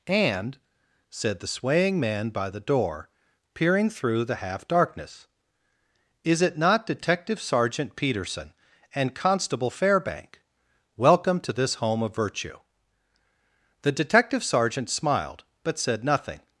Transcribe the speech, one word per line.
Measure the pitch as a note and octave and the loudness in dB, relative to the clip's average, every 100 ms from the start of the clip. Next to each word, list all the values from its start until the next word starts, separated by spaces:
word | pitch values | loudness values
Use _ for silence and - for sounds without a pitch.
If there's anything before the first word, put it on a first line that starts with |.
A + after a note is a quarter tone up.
| - | -2
"And," | G3+ F3 F#2+ A2+ - _ _ _ _ _ | 0 0 -2 -6 -12 _ _ _ _ _
said | - A#2 G2 | -4 -4 -4
the | G2 | -8
swaying | - B2 D#3+ F#3+ F#3+ | -6 0 2 2 0
man | A2+ G#2+ A2+ | 0 -2 -4
by | G2+ G2 | -4 -6
the | G2+ | -6
door, | G#2 C#3 F#2+ D2+ - _ _ _ _ | 0 0 0 -4 -12 _ _ _ _
peering | - E3 F#3+ G#3+ | -2 0 2 0
through | - B2 A2+ | -2 0 0
the | A#2 | -2
half | A2 F#2+ F#2+ - | -4 -6 -8 0
darkness: | F3 E3+ - D2 - - _ _ _ _ _ _ _ _ _ | 2 2 -2 -14 -16 -20 _ _ _ _ _ _ _ _ _
"Is | E3 E3 | 0 2
it | F3+ D3+ | 2 2
not | E3 A3 | 2 2
Detective | A3+ D3+ - F3 - A3 | 0 -4 0 0 0 -6
Sergeant | - B2+ A#2 - B2+ | 0 2 2 0 -6
Peterson | - C#3 G#2+ F2+ - D#2 _ _ _ _ | -2 -2 -2 -4 -8 -12 _ _ _ _
and | C#3 C3 | -2 -2
Constable | - F#3 F#3+ - B2+ B2 | 0 0 2 -2 -2 -2
Fairbank? | - F#3+ G3 - D2+ - - _ _ _ _ _ - | 0 2 2 0 -8 -14 -20 _ _ _ _ _ 2
Welcome | C3 F3 F3+ F3+ | 6 6 4 -2
to | - | -2
this | A#2+ B2+ | -2 -2
home | - A2+ A2+ | 0 0 0
of | A2 | -2
virtue." | G#2+ G2+ - - - _ _ _ _ _ _ _ _ _ _ _ _ | -2 -4 -4 -10 -14 _ _ _ _ _ _ _ _ _ _ _ _
The | C#3+ | -2
detective | C#3 D3+ A3 B3 - | -2 4 4 4 -4
sergeant | - C3 A#2 C3+ B2 | 0 2 2 -2 -6
smiled | - D3+ B2 C#2+ - _ _ | -4 0 0 -2 -12 _ _
but | E3 D#3+ | -6 -4
said | - A2 | -2 -2
nothing. | C3 C#3+ - D2+ _ _ | 0 0 -2 -14 _ _